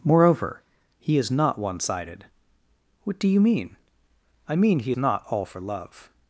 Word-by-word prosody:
Moreover, 165 0 +4 0.3
he 155 - 0
is 130 - -1
not 140 -2 +1
one 95 -3 -5
sided." - - -5 0.8
"What 200 -2 -6
do 200 - +1
you 195 +1 +4
mean?" 225 +3 +2 0.7
"I 150 - -2
mean 195 -2 +4
he 125 +1 -2
not 135 +2 -1
all 105 -4 -3
for 95 - -14
love." 100 -2 -11
150 Hz, 160 wpm, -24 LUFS, -, 0.8 s, Moreover